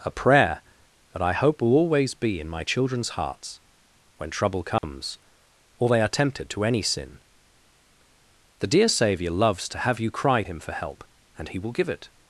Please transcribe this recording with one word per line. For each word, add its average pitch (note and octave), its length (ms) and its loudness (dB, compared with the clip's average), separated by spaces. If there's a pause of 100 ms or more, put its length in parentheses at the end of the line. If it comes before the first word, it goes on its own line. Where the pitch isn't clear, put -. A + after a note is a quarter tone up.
"A E2 80 -4
prayer B2 500 6 (520)
that F#2 80 -4
I F2+ 120 2
hope D3+ 280 2
will A#2+ 140 4
always D3 380 2
be G#2 260 -2
in D2+ 80 -8
my E2 160 -6
children's B2 460 -2
hearts - 500 -8 (580)
when D#2 120 -10
trouble F#2+ 340 -2
comes, D2 560 -6 (580)
or A#2+ 120 0
they A#2 120 4
are G#2+ 60 2
tempted - 440 -2
to G2+ 140 -4
any A#2 180 0
sin. C2+ 380 -6 (1400)
The - 80 -2
dear F#3 200 4
Saviour F2+ 440 0
loves G2 380 2
to F#2+ 100 -8
have B2 200 -2
you A2+ 120 -2
cry B2+ 320 0
Him E2+ 180 -8
for E2 120 -10
help, - 320 -10 (340)
and F#2 100 -10
He G2 100 -8
will A2 140 -8
give F3+ 160 -2
it." - 200 -8 (220)